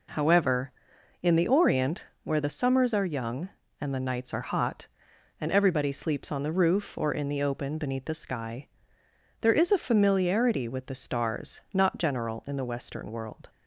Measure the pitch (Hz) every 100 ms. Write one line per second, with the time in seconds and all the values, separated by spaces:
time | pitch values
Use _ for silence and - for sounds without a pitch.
0 | - - 147 175 165 123 131 _ _ _
1 | _ _ 180 165 175 277 349 131 131 180
2 | - _ - 156 147 - 254 262 254 214
3 | 190 147 117 123 185 _ _ _ 143 135
4 | 131 123 - 117 - 175 123 - - _
5 | _ _ _ _ 160 190 196 151 143 139
6 | - 143 - 143 143 175 165 196 - -
7 | 151 - 143 147 143 139 139 151 143 135
8 | 131 160 - 120 113 120 - _ _ _
9 | _ _ _ _ 226 - 349 392 - 220
10 | 202 196 180 202 247 156 117 131 - 131
11 | - 123 113 110 - - _ 185 190 -
12 | 147 131 117 113 - 139 123 120 - 117
13 | 113 113 110 - - _